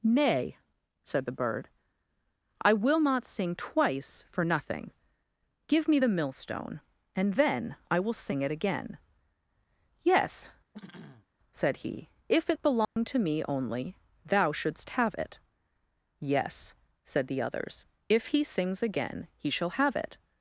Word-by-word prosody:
"Nay," 255 +6 +3 0.5
said - - -1
the - - -6
bird, - - -2 0.9
"I 205 - +8
will 265 +9 +4
not 270 -5 +3
sing 180 -4 -3
twice 175 - -1
for 180 - 0
nothing. 165 -2 -1 0.8
Give 315 +1 +3
me 295 -2 +7
the 260 -2 +5
millstone, 155 - -3 0.3
and 195 +1 +2
then 255 0 +2
I 175 - +4
will 230 +5 -1
sing 140 -9 -3
it 140 +2 0
again." 160 +6 -3 1.0
"Yes," 370 +3 +3 1.0
said - - 0
he, - - -8 0.2
"if 330 - +4
it 330 -2 +1
belonged 230 -5 +2
to 265 - 0
me 155 -9 +1
only, 130 - -3 0.3
thou 195 -5 +4
shouldst 155 +7 -4
have 230 -6 +3
it." - - -6 0.8
"Yes," - - -1 0.3
said - - 0
the - - -2
others, - - -5 0.2
"if 225 +2 +4
he 295 0 +3
sings 190 -7 -2
again 210 -6 -2
he 145 - -3
shall 170 +4 -1
have 280 +1 +4
it." - - -4
215 Hz, 140 wpm, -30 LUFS, 170-280 Hz, 1.0 s, I